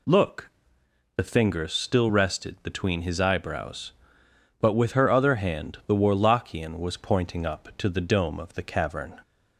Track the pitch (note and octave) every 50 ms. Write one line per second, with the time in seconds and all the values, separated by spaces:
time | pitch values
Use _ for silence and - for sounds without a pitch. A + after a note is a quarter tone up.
0 | _ - F3+ G3+ - - - - - - _ _ _ _ _ _ _ _ _ _
1 | _ _ _ - F#2+ - - B2 A2+ G2+ E2 E2 D#2+ - - - - - - B2
2 | A#2 A2+ G#2 G#2 G2 F#2 - - - F2+ F2+ _ _ - - - - F#2+ F2 E2+
3 | E2+ F2+ E2+ E2+ F#2 F#2+ F#2+ F2 - E2 D2+ B1+ G1+ - - - - - _ _
4 | _ _ _ _ _ _ _ _ _ _ _ _ - A2 G2+ A#2 A#2+ A2+ - C3
5 | C3+ G#2 A2+ C3 C3 C#3+ C3+ G#2+ G2 F#2 D#2+ D2+ D#2+ E2+ - - _ - G#2 G2+
6 | G2+ G#2 G2+ G2 G#2 A2 A#2 A#2+ - - - D#2+ D#2+ D#2+ E2 E2+ F2 F2+ - -
7 | - - G#2+ F#2 F2 E2+ - E2+ E2 D#2+ D#2 - _ - - - - G#2 E2+ F#2+
8 | F2 E2+ A2 G2+ F2+ D#2 E2 D#2+ D#2+ - - - F2 - - F#2+ E2 D2+ D#2+ D2+
9 | C#2 - - - _ _ _ _ _ _ _